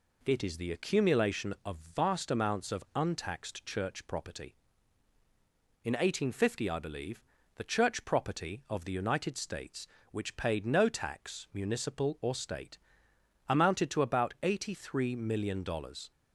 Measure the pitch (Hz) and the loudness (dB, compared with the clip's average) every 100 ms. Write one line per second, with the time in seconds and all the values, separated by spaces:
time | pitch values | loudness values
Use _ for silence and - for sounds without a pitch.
0 | _ _ - 127 92 82 87 85 - 202 | _ _ 0 0 0 -4 -4 -4 2 4
1 | 196 131 104 - 104 98 101 82 82 - | 6 6 4 0 -6 -6 -8 -10 -6 0
2 | 175 180 - 120 107 104 - 98 - 139 | 0 0 0 2 2 0 -2 -6 -4 -2
3 | 165 170 - 85 - - - - 95 - | 0 -2 -4 -6 -8 -12 -4 -2 -2 -4
4 | - 85 - - 76 _ _ _ _ _ | -6 -6 -6 -12 -12 _ _ _ _ _
5 | _ _ _ _ _ _ _ _ 117 123 | _ _ _ _ _ _ _ _ -4 2
6 | 185 - 135 - 233 - 101 82 78 71 | 0 2 -4 2 2 2 -2 -2 -4 -8
7 | 73 113 _ _ _ - - - 240 - | -8 -10 _ _ _ -12 -2 2 2 0
8 | - 135 - - 82 107 - 107 87 92 | 0 0 0 -6 -6 -8 -4 -4 -2 -2
9 | 101 151 160 139 - 76 65 - - - | 0 0 -2 -6 -6 -6 -8 -12 -14 -20
10 | _ 104 - - 120 107 107 156 220 - | _ -6 -6 -2 0 2 4 4 4 2
11 | 76 71 - - - 101 98 120 - - | -6 -6 -12 -14 -8 -4 0 0 -2 0
12 | 139 156 117 127 - 71 65 - _ _ | -2 0 -2 -2 -6 -8 -8 -18 _ _
13 | _ _ _ _ - 139 175 190 160 - | _ _ _ _ 2 6 6 4 2 2
14 | 131 127 120 - 170 202 - 190 - 139 | 4 4 2 0 0 0 -4 -8 -2 0
15 | 127 123 110 110 101 95 90 82 65 69 | 2 0 0 2 2 0 -2 -4 -4 -10
16 | - _ _ | -14 _ _